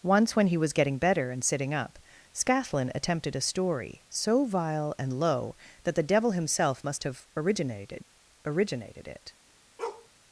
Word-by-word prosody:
Once 200 +5 +5
when 210 -3 +6
he 175 -2 +2
was 160 -2 +1
getting 140 -3 +3
better 170 -4 +3
and 125 0 -7
sitting 140 +1 +1
up - - -5 0.3
Scathlin 250 - +1
attempted 160 -5 -2
a 135 - -3
story, 175 -4 -1
so 240 +6 +2
vile 155 - -2
and 135 -1 -4
low 155 +5 0 0.3
that 175 - -1
the 170 - +3
devil 215 +8 +4
himself 155 - +1
must 145 0 -4
have 135 -3 -7
originated 155 - -2 0.4
originated 180 +8 -3
it. - - -15
160 Hz, 150 wpm, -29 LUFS, 140-190 Hz, 0.4 s, when